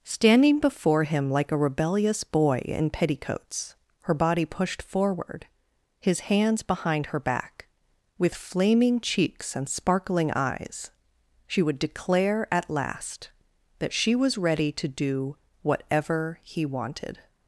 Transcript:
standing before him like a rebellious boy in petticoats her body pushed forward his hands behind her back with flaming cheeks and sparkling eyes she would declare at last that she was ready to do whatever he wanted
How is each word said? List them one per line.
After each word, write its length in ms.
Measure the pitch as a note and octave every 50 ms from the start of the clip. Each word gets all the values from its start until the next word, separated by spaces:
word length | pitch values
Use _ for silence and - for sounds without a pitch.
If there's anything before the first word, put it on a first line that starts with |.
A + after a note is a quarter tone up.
| _
standing 560 | - - - - A3 A3+ B3 C#4 D4 D4 D4
before 440 | - C#4 - - - D#3+ D3+ D#3 D#3
him 260 | D3+ D#3+ C#3+ C#3 C3+
like 220 | C3+ C#3+ D3 -
a 60 | D#3
rebellious 640 | D3 D3 C#3 C3+ - D#3 E3 F#3+ G#3 G#3 G#3+ G#3+ - -
boy 380 | _ - D#3 D#3 D3 C3 B2 -
in 240 | - - - D#3 D3+
petticoats 840 | - - E3+ D#3 D3 - - - - - _ _ - - - - - _ _ _ _ _
her 120 | _ - E3
body 320 | C#3 E3 E3 E3+ E3+ E3
pushed 360 | - - - F#3 - - -
forward 680 | - - - F#3+ G3 G3+ F#3+ F3 - - - - - _ _ _ _ _ _ _ _ _ _ _
his 220 | - G3 F3 -
hands 420 | - - G3+ G3+ G#3+ A3 A3 A3 -
behind 440 | - F#3 - - E3+ D#3 D3+ C#3+
her 120 | - - D3
back 480 | - C3 B2 A#2+ - - _ - - _ _ _ _ _ _ _ _ _ _
with 180 | - F3+ E3+ -
flaming 640 | - - - - F3+ F#3 G#3 A3+ A#3 B3 B3 B3 A#3
cheeks 560 | - - - - D#3+ - - _ - - -
and 140 | - C#3 -
sparkling 640 | - - - - F3+ F#3+ F#3 - F#3 F3 D#3+ D3+
eyes 600 | - C3 C#3 B2+ - - - - - - - - _ _ _ _ _ _ _ _ _ _ _
she 140 | _ - G3+
would 180 | F3 D#3 C#3+ C3+
declare 680 | - D#3 _ - - - F3+ F3+ F#3+ G3+ G#3 A3 A3 -
at 180 | F3 F3 - -
last 640 | D3+ D3 B2+ - - - - - - - - - _ _ _ _ _ _ _ _ _ _
that 140 | E3 - -
she 220 | - - A3 A#3
was 220 | B3 C4+ C4+ -
ready 340 | G#3+ F3+ E3 D#3+ D#3 D3+ D3
to 160 | C#3+ - -
do 500 | D3 C3 - D3 C#3 C3+ C3+ C3+ C3+ D3 _ _ _ _ _
whatever 760 | - D3+ D3 - - _ D3 D3+ D3+ - E3 D#3+ D#3+ D#3+ E3 -
he 220 | _ - - E3+ D#3
wanted 540 | C#3+ C3+ B2+ A2+ A#2 - - - - - - - _ _ _ _